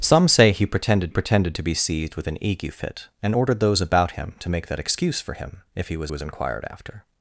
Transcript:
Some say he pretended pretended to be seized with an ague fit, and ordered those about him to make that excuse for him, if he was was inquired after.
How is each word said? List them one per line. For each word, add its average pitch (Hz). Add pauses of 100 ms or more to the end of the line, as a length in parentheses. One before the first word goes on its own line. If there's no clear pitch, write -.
Some 170
say 113
he 98
pretended 95
pretended 90
to 80
be 82
seized 80
with 80
an 78
ague -
fit, - (140)
and 107
ordered 123
those 104
about 87
him 82
to 87
make 85
that 78
excuse -
for -
him, 90 (140)
if 90
he 82
was 78
was 73
inquired 67
after. - (180)